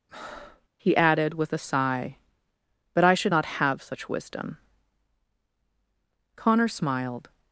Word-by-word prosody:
He - - +2
added 155 -1 +4
with 155 -1 -4
a 160 - -2
sigh: 130 -3 -2 0.8
"But 175 - +5
I 180 - +8
should 185 -1 +1
not 155 -1 0
have 140 -2 0
such - - -12
wisdom." - - -8 1.8
Connor 230 +1 +3
smiled. 130 - -5
155 Hz, 110 wpm, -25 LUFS, 135-175 Hz, 1.8 s, I